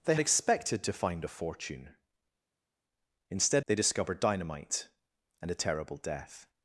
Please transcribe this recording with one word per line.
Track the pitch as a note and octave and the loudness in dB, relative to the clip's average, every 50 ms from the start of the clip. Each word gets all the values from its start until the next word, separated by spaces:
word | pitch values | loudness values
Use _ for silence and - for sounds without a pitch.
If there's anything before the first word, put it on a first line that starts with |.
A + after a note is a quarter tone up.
| _ | _
They | - D#3+ D#3 | 2 2 4
expected | D3+ - - - - - A#3 - - - A#2+ G#2 | 4 4 2 4 4 4 2 4 2 -2 -2 0
to | - - | 0 -4
find | - - - F#2 F2 E2 | -2 0 0 0 0 -2
a | D#2+ D2+ | -4 -8
fortune, | - - E2+ E2 D#2 - - - D2+ B1+ C2 D2 - _ _ _ _ _ _ _ _ _ _ _ _ _ _ _ _ _ _ _ _ _ _ _ _ _ _ _ | -6 -4 -6 -6 -4 -6 -8 -10 -10 -10 -12 -18 -20 _ _ _ _ _ _ _ _ _ _ _ _ _ _ _ _ _ _ _ _ _ _ _ _ _ _ _
instead | F#2+ G2 - - - C#3+ - | -2 0 2 4 4 2 4
they | - G#2+ | 4 2
discovered | G2+ G#2 - - - F#2 - F#2 - | 4 4 2 2 0 -2 -2 0 2
dynamite | - G#2+ G#2 F#2 F2 D#2+ D2+ D2 - _ - - - - _ _ _ _ _ _ _ _ _ _ | 2 2 2 2 -2 -4 -6 -8 -6 _ -6 -6 -6 -10 _ _ _ _ _ _ _ _ _ _
and | - F2 | -6 -4
a | F2 | -4
terrible | - - F2 D#2 D#2 D2+ - D2 | 0 0 0 0 0 -2 -6 -10
death. | C#2+ - E2 D2 C#2 C2+ - - - - _ _ _ | -8 -6 -6 -6 -6 -8 -12 -18 -20 -20 _ _ _